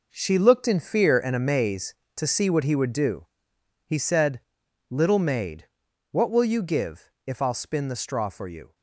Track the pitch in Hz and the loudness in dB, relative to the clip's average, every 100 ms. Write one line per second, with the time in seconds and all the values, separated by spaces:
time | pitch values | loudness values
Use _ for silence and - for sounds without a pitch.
0 | _ - - 190 208 247 - 185 - 220 | _ -10 0 4 6 6 2 -2 0 2
1 | 180 127 127 123 127 143 110 95 - _ | 4 4 2 -2 0 2 0 -2 -8 _
2 | _ - 151 - 196 165 139 143 127 123 | _ -8 -4 0 2 2 2 0 0 0
3 | 143 80 - _ _ _ _ _ _ 156 | -2 -2 -12 _ _ _ _ _ _ -6
4 | - 165 147 127 _ _ _ _ _ 127 | 0 0 0 -2 _ _ _ _ _ 0
5 | 170 208 165 127 92 78 _ _ _ _ | 2 2 2 -2 -6 -10 _ _ _ _
6 | _ 160 226 233 240 226 165 151 92 76 | _ -2 2 2 2 -2 -2 -2 -2 -8
7 | _ _ - 127 131 120 - 151 139 123 | _ _ -12 -4 -4 -4 -6 -6 -4 -8
8 | - 127 104 - 95 82 64 _ | -6 -4 -6 -6 -12 -12 -16 _